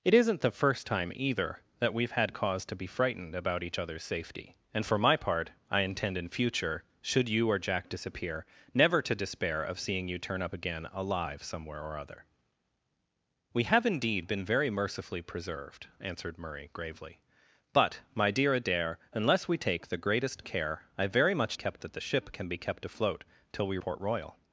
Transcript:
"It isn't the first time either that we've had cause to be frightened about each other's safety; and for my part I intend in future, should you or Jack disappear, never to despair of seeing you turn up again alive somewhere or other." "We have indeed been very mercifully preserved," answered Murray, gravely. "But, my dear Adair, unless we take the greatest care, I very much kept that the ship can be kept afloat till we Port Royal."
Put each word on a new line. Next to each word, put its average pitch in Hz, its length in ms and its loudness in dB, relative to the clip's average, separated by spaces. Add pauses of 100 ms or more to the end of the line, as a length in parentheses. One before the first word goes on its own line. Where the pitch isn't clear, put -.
"It 185 120 6
isn't 226 260 6
the 120 100 4
first - 360 2
time 90 280 0
either 110 440 0 (200)
that 113 140 2
we've 117 200 0
had 110 200 2
cause 98 320 0
to - 100 -6
be 92 120 -8
frightened 92 480 -2
about 90 280 0
each 85 140 -4
other's 80 260 -6
safety; - 520 -6 (180)
and 110 100 0
for 107 140 4
my 127 180 6
part 85 360 0 (180)
I 98 120 4
intend 95 360 0
in 87 100 -4
future, 87 560 -2 (200)
should 127 260 2
you 110 220 4
or 101 80 2
Jack 90 280 -2
disappear, 82 600 -6 (260)
never 160 300 6
to - 100 0
despair 92 500 -2
of 90 160 -4
seeing 92 280 -2
you 90 100 -4
turn 92 240 -4
up 87 140 -2
again 82 400 -4
alive 90 500 -4
somewhere 76 400 -8
or 76 160 -6
other." - 280 -12 (1300)
"We 120 120 2
have 226 200 2
indeed 117 440 0
been 98 160 -2
very 123 260 0
mercifully 98 500 -4
preserved," 82 680 -10 (100)
answered 85 400 -8
Murray, 73 340 -10
gravely. 80 460 -10 (540)
"But, 117 300 4 (120)
my 104 160 4
dear 135 240 2
Adair, 87 460 0 (120)
unless 123 360 2
we 170 100 0
take - 300 -2
the 90 80 -2
greatest 110 480 -2
care, 78 400 -4 (120)
I 98 120 2
very 143 260 4
much 120 240 0
kept - 260 -6
that - 140 -10
the - 100 -6
ship - 280 0
can 92 160 -6
be 90 100 -2
kept - 260 -4
afloat 95 400 0 (260)
till 104 160 -2
we 95 120 0
Port 87 220 -4
Royal." 98 380 -4 (140)